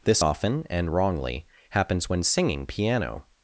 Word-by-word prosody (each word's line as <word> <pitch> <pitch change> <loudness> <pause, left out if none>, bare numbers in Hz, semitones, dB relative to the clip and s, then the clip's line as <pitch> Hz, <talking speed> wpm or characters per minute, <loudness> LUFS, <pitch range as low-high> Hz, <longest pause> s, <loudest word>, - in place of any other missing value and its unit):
This 110 -5 +5
often 100 - +1
and 85 -2 -2
wrongly 85 -10 -1 0.2
happens 90 -2 0
when 90 -1 0
singing 70 -4 +2
piano. 110 +3 -2
90 Hz, 140 wpm, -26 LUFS, 80-105 Hz, 0.2 s, This